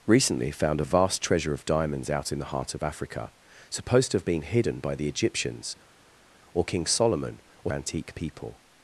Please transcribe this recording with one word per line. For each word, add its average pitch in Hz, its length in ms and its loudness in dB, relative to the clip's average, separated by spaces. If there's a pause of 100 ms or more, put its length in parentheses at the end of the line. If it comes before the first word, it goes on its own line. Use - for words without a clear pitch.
recently 78 460 4
found 76 300 0
a 76 40 0
vast 90 380 4
treasure 80 320 2
of 69 120 -6
diamonds 78 440 0
out 73 220 -2
in 71 80 -4
the 71 60 -6
heart 67 280 -6
of 71 100 -6
Africa, 73 480 -6 (380)
supposed - 420 2
to 110 60 2
have 92 80 0
been 85 160 2
hidden 73 380 0
by 69 160 -4
the 73 120 -2
Egyptians, 62 680 -4 (760)
or 87 120 2
King 87 200 -2
Solomon, 76 560 0 (220)
or - 80 -2
antique 73 460 -6
people. - 440 -8 (240)